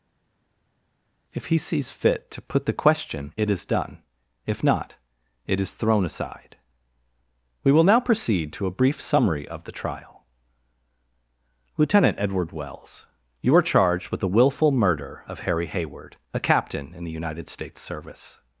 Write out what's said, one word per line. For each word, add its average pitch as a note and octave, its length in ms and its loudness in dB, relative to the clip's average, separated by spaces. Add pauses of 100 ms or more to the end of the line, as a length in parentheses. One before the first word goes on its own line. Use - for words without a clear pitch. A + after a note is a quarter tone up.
(1300)
If A#2 120 -8
he E3 120 2
sees D3+ 320 -2
fit - 420 -2
to - 100 -12
put - 240 -2
the A2 80 0
question, - 640 0
it G#2+ 120 0
is F#2+ 160 0
done; - 340 -2 (480)
if - 160 -4
not, C3+ 320 -2 (500)
it G2 140 0
is F#2+ 140 -2
thrown A2 300 2
aside. - 540 -8 (1040)
We C#3 80 6
will D#3 120 6
now G3+ 160 6
proceed G2 540 0
to - 120 -4
a F#2 60 -2
brief C3 280 0
summary F#2+ 480 2
of D#2+ 180 -10
the - 60 -10
trial. - 540 -10 (1500)
"Lieutenant D3+ 400 4
Edward F#2+ 340 -2
Wells, - 560 -12 (340)
you B2+ 140 4
are F3 120 4
charged F2+ 460 2
with - 80 -4
the F#2 140 0
willful C3+ 360 4
murder F2+ 560 0
of F2 140 -10
Harry E2+ 260 -2
Hayward, D#2+ 500 -8 (160)
a B2+ 60 -4
captain F2 560 0
in E2+ 80 -10
the D#2+ 160 -6
United D#2+ 300 -6
States - 320 -10
service. - 600 -10 (200)